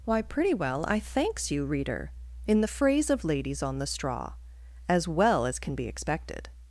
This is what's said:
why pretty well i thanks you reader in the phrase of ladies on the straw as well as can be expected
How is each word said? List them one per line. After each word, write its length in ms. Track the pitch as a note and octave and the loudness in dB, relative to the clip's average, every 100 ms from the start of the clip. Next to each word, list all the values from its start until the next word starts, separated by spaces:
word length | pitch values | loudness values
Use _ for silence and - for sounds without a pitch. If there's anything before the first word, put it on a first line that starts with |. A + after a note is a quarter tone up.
why 160 | - A3 | 0 0
pretty 320 | A3+ - F#4+ | 0 0 2
well 320 | B3+ C3+ C3+ - | 2 0 0 0
i 120 | G#3+ | 0
thanks 500 | - C4 F#4+ A4 - | 2 2 2 0 -2
you 160 | C#3+ | 0
reader 460 | C#3 C#3+ C3 A#2+ - - - - | 0 0 0 -4 -6 -10 -14 -8
in 160 | - G#3+ | 2 4
the 60 | G#3+ | 4
phrase 420 | - C#4 C#4+ D4 | 4 4 4 2
of 140 | C4+ | 2
ladies 400 | D#3+ C#3+ C3+ C#3 | 2 0 -2 -4
on 160 | C#3 C3+ | -4 -2
the 80 | C#3 | -4
straw 460 | - C#3 A#2+ - - - - - - - | -4 -4 -4 -6 -10 -16 -18 -18 -10 2
as 200 | F3+ E3+ | 2 4
well 380 | D#3+ A3 E3+ | 4 4 6
as 140 | A#2+ B2+ | 2 -2
can 140 | - | -4
be 120 | C3 A2 | -4 -6
expected 640 | - - D#3+ - - - - - | -6 -4 -4 -4 -12 -12 -18 -20